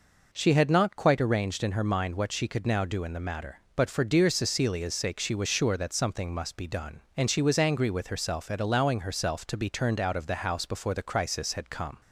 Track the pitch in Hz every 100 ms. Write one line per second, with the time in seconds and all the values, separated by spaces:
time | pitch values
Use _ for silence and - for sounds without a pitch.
0 | _ _ _ - 175 151 147 170 202 -
1 | 160 135 120 113 98 - 107 98 104 95
2 | 92 90 101 - 117 117 107 104 95 98
3 | 85 85 90 80 71 - _ - 127 -
4 | 117 156 180 - 117 - 127 87 85 -
5 | 98 - - 104 101 - 131 95 87 -
6 | 113 - 87 85 82 - 87 90 76 73
7 | _ - 127 - 143 147 156 139 123 90
8 | - 95 - 82 - 101 107 120 139 120
9 | 92 - 90 80 - 101 104 - 123 107
10 | 92 87 80 90 95 85 - - 107 92
11 | - - 87 - - - - - 78 64
12 | _